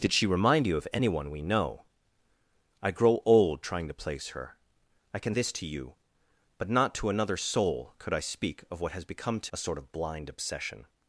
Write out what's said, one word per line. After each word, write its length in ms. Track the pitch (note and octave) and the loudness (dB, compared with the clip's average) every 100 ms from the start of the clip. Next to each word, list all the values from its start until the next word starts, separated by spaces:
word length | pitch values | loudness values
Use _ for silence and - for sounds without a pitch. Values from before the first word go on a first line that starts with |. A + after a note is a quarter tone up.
Did 120 | G2+ | 2
she 120 | - | 2
remind 400 | G#2 F#2 A2 D#3 | 2 2 4 2
you 120 | A#2 D#2 | 2 -2
of 100 | - | -2
anyone 380 | - B2 D#2+ C#2+ | 0 0 0 -6
we 140 | D2 | -8
know? 400 | D#2 G#2+ D2+ G#1+ _ _ _ _ _ _ _ _ _ _ | 0 0 0 -6 _ _ _ _ _ _ _ _ _ _
I 80 | F#2+ | -6
grow 320 | F2 A#2 A#2 | 4 4 6
old 380 | - A2+ F2+ D2 | 8 8 8 2
trying 260 | - F2+ D#2+ | -4 -4 -6
to 60 | |
place 360 | D2 - C#2+ - | -6 -6 -6 -8
her. 280 | C#2 B1+ - _ _ _ _ _ | -10 -12 -16 _ _ _ _ _
I 60 | G2+ | -6
can 160 | A#2 | -2
this 200 | A2 A#2+ | -2 -2
to 160 | - E2 | -6 -8
you; 280 | D2 B1+ - _ _ _ _ _ _ | -8 -8 -16 _ _ _ _ _ _
but 100 | F#2+ | 0
not 260 | B2 B2+ | 2 2
to 140 | - G#2+ | 0 0
another 260 | G2+ G#2 | 0 0
soul 580 | F2+ - - F#2+ B1+ B1 _ | -2 -2 2 2 0 -8 _
could 140 | - | -4
I 80 | D#2+ | -2
speak 420 | - - F#2+ C#2 - | -2 -4 -4 -6 -12
of 80 | E2+ | -6
what 140 | E2+ | -6
has 100 | F2+ | -6
become 380 | F2 F#2+ A#2+ A2 | -10 -6 -4 -4
to 120 | - | -6
a 20 | - | -6
sort 220 | - D2+ | -6 -6
of 160 | C#2 | -8
blind 340 | D#2+ D#2+ D#2 D2 | -6 -4 -6 -10
obsession. 560 | - - D2 - G#1 A#1+ _ | -10 -8 -6 -8 -12 -20 _